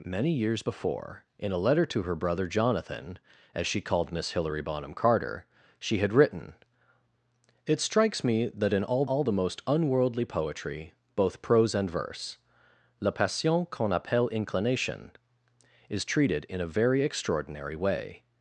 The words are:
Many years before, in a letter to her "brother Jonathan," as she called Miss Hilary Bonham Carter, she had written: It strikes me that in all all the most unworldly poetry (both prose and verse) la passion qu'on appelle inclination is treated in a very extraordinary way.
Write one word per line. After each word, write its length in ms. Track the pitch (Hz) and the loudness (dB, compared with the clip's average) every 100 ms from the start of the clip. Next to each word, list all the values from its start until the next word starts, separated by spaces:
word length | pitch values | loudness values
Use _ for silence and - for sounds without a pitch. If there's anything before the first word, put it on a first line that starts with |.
Many 280 | 87 92 165 | -6 -2 0
years 320 | 151 107 113 | 2 0 0
before, 640 | - - 92 55 - - _ _ | -4 -4 -4 -4 -8 -16 _ _
in 140 | 101 | -4
a 60 | 90 | 0
letter 280 | 104 151 160 | 2 4 2
to 160 | 117 | -2
her 120 | 90 | -2
"brother 320 | 82 87 87 90 | -2 -2 0 0
Jonathan," 720 | 101 120 95 - 78 76 92 _ - _ | 2 2 0 -4 -12 -10 -14 _ -20 _
as 140 | - 87 | -6 -2
she 140 | 104 | -4
called 320 | - 90 85 | 0 0 0
Miss 180 | 85 - | -4 -2
Hilary 300 | 90 80 76 | -2 -2 -4
Bonham 320 | 76 76 71 | -4 -6 -8
Carter, 520 | - 117 113 55 65 - _ _ _ | 0 4 4 0 -8 -14 _ _ _
she 200 | - 104 | -2 0
had 160 | 98 | 4
written: 420 | 113 147 87 55 - _ _ _ _ _ _ _ _ _ _ - | 6 6 2 -12 -20 _ _ _ _ _ _ _ _ _ _ -2
It 140 | 151 | 0
strikes 420 | - 214 220 - | 2 2 2 2
me 240 | 127 113 117 | 0 2 0
that 160 | 98 104 | 0 2
in 140 | 98 | 2
all 200 | 104 123 | 2 0
all 180 | 135 135 | 0 0
the 100 | 131 | 2
most 280 | 98 92 - - | 2 0 -2 0
unworldly 580 | 156 156 127 127 117 | 2 2 2 2 0
poetry 680 | 120 87 78 73 78 76 80 _ _ | -2 -2 -2 -4 -8 -8 -12 _ _
(both 280 | - 95 - | 2 2 0
prose 320 | - 117 113 | 4 4 6
and 160 | 104 95 | 2 0
verse) 480 | 82 - - - - _ _ _ _ _ _ | -2 -6 -10 -12 -14 _ _ _ _ _ _
la 120 | 101 | -2
passion 560 | - 101 - 160 170 175 | 2 -2 2 0 0 -2
qu'on 260 | - 110 | -2 0
appelle 340 | 87 - 120 120 | 0 0 0 2
inclination 840 | 110 101 92 113 127 - 53 - - _ _ _ _ _ _ _ | -2 -2 0 0 0 -4 -8 -14 -20 _ _ _ _ _ _ _
is 160 | 101 | -6
treated 420 | - 151 139 76 | -2 2 2 2
in 160 | - 90 | -4 -6
a 120 | 85 | -2
very 300 | 92 120 131 | 2 2 2
extraordinary 720 | 143 - - 80 69 73 71 | 0 -2 -2 -2 -2 -10 -8
way. 480 | 78 98 78 53 - _ _ | -2 -2 -2 -6 -16 _ _